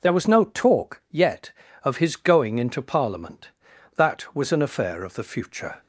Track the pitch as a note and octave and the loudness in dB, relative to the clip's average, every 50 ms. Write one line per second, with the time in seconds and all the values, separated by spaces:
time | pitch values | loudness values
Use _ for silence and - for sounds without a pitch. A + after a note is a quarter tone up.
0 | - F3+ F3 F#3 - - A3 A3+ G#3 - _ - - B3+ G#3+ A2+ - _ - - | 2 2 0 2 2 4 4 4 2 0 _ 0 2 2 2 2 0 _ -14 -20
1 | _ _ - D3 F3 D3 F#2 - - - _ _ - _ - - - C#3 B2 - | _ _ -2 0 0 0 0 -6 -18 -20 _ _ -20 _ -20 -4 -4 -4 0 0
2 | E3 E3 - - _ - F3 D#3+ B2 G#2+ A2 A#2+ A#2+ A#2+ - C#3+ C3 - - D#3 | -2 -2 -2 -2 _ 4 4 4 4 2 -2 -2 -2 -2 -4 -6 -8 -2 0 0
3 | C3 A2 F#2+ E2+ E2+ D#2 - _ - - _ _ _ _ - _ _ _ _ - | 0 0 -4 -8 -12 -14 -18 _ -20 -20 _ _ _ _ -20 _ _ _ _ 2
4 | D#3+ D#3 - - - - _ C#3+ C3+ - E3+ D3+ D3 C3+ - - A2 F2+ E2 E2+ | 2 2 2 -6 -16 -8 _ -4 -2 0 0 0 0 -2 -2 -4 -4 -4 -4 -8
5 | F#2+ F#2 - - - - - - F2+ - - - - D#2 - - _ | -10 -10 -10 -10 -12 -8 -8 -10 -10 -10 -14 -12 -12 -12 -14 -14 _